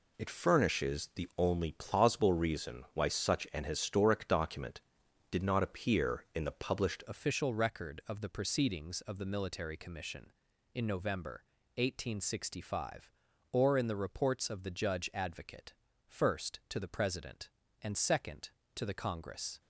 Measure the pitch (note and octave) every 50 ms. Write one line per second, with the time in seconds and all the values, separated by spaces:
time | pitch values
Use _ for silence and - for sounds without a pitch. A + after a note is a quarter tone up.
0 | _ _ _ - A2 - - - - E3+ F3 D3+ G#2+ D#2+ - - C#2+ C#2 C#2+ D2+
1 | - - _ - F2 - _ - F2+ F2 F2 E2+ E2+ D#2+ - _ - - - G2
2 | A2 A#2 - - A2 G2 F2+ E2 E2+ E2 D#2 C#2+ - - A#1+ B1 C2+ - _ D#2
3 | D2+ D2+ - - - - F2 - - - - D2+ D2 D2+ D#2 - - - - G2+
4 | G2+ A2 G#2+ - - - F#2 E2 D#2+ - - - C2 A#1+ - - _ _ _ _
5 | _ _ _ _ _ _ - F2+ F#2+ G2 F#2+ G2 F#2+ - - - - B2+ A2 F2
6 | C#2 B1 B1 - - _ _ E2 D#2 C#2+ - _ - - F#2+ F#2 G2 F2+ - -
7 | - - A2 - - D3 - - D3+ C3+ A2+ G#2+ A2+ A2+ - - F2+ D2+ D2 D#2
8 | _ - A2 G2+ G#2+ G2 - - F#2+ - - - C#3+ B2 F#2+ D#2 D2+ E2+ - -
9 | - - G2+ F#2 G2+ F#2+ G2+ G2+ G2 F2+ - - F2 D#2+ D#2+ - - F#2 E2+ D2+
10 | - - - C2 G#1+ - _ _ _ _ _ _ _ _ _ B2+ A#2 G#2+ G2+ F2+
11 | F2+ G2+ G2 F#2 E2 D2 A#1 A#1 _ _ _ _ _ _ _ - B2 C3 - -
12 | - A#2+ G#2+ G2+ - - - G2+ - - - F2+ - - - F2 C#2+ G#1+ - -
13 | - _ _ _ _ _ _ _ _ _ - B2 C3 C#3 C#3 C3 A#2+ A2+ G#2+ G2+
14 | G2 F#2 _ - C#3+ C3 C3 - - - A2+ G2 F#2+ G2 F2+ - G#2+ G2+ F#2 F2+
15 | F2 - - G2+ F#2+ F2+ D#2+ - - - - - _ - _ _ _ _ _ _
16 | _ _ - - D3+ A#2 E2 - - - - - _ _ - G#2+ F#2 F2 - -
17 | G#2+ G2 F2+ F2+ C#2+ C2+ - _ - - _ _ _ _ _ _ - G#2+ G2+ -
18 | - - E3 - - - D2 - - - _ _ _ _ _ - - G2+ F#2+ -
19 | - A2 F2 E2 E2 - - - - - - - _